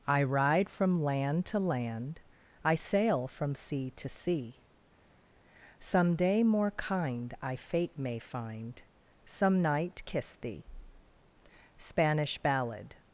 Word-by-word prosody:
I 140 0 +5
ride 140 +7 +4
from 185 -6 +1
land 140 +4 0
to 210 - 0
land, 125 - -3 0.4
I 160 - +5
sail 200 - +2
from 145 +2 -4
sea 135 -1 -2
to 135 - -6
sea, 135 -7 -3 1.2
Some 175 -2 +3
day 185 +6 +4
more 210 -2 +4
kind 135 - -3
I 130 -1 -4
fate 170 +3 -3
may 125 -4 -4
find, 115 0 -9 0.4
Some 190 -2 +3
night 155 +3 0
kiss - - -4
thee. - - -10 1.1
"SPANISH 150 -3 +1
BALLAD. 125 -7 -1
150 Hz, 120 wpm, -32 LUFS, 130-180 Hz, 1.2 s, I